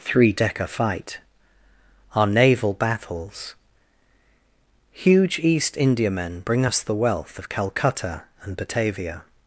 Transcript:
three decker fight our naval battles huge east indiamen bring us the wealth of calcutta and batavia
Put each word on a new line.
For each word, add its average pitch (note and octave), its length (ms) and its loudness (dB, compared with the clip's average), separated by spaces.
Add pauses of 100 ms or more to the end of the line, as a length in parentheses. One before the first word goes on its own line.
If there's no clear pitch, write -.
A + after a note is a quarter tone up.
three A#2+ 280 6
decker G2 360 -2
fight - 520 -4 (960)
our G#2+ 120 2
naval A2+ 460 4
battles F#2+ 800 -6 (1400)
huge F#3 480 4
east D#3+ 380 0
indiamen F#2+ 640 0
bring A#2+ 240 0
us B2 180 -2
the A2 140 -4
wealth G#2 440 -2
of - 120 -14
calcutta G2 720 -4 (220)
and F#2+ 120 -10
batavia F#2+ 680 -4 (240)